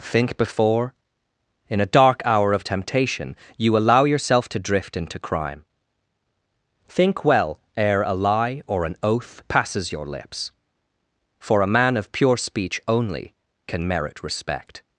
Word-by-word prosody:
Think 120 +2 0
before, 115 +2 +1 0.7
in 105 - -1
a 100 -1 0
dark 130 -2 +6
hour 105 -3 +3
of 100 -1 -1
temptation, 120 +7 -2 0.2
you 115 -1 +3
allow 115 +5 +6
yourself 135 -5 +2
to - - -5
drift 95 0 -2
into 85 -3 -7
crime. 75 0 -6 1.2
Think 185 +2 +1
well - - +3 0.2
ere 105 -2 +2
a 100 - -2
lie 110 +8 0
or 95 -5 -2
an 85 +2 -6
oath 115 +3 -2
passes 95 -3 0
your 75 -1 -8
lips, 70 -1 -8 0.9
for 100 - +1
a 95 - +2
man 125 +3 +4
of 100 -3 -7
pure 130 -3 +3
speech 100 -5 -4
only 115 -4 -2 0.3
can 85 - -4
merit 85 -5 -4
respect. - - -7
110 Hz, 145 wpm, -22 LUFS, 95-120 Hz, 1.2 s, dark